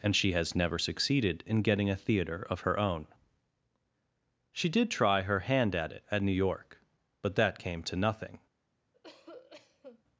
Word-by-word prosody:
And 100 -2 +2
she 100 0 +4
has 85 -2 -1
never 85 -1 0
succeeded 95 - +1
in 110 0 +1
getting 105 -1 +2
a 100 - 0
theatre 95 -5 -2
of - - -4
her - - 0
own. 85 -7 -1 1.5
She 175 - -1
did 230 +6 +2
try 100 - +3
her 100 0 0
hand 120 -3 +1
at 80 -2 -3
it - - -16
at 105 -1 0
New 100 0 +1
York, 95 0 -2 0.4
but - - -3
that - - +2
came 85 -2 -7
to 85 - -5
nothing. 110 +3 -2
100 Hz, 160 wpm, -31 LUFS, 85-105 Hz, 1.5 s, she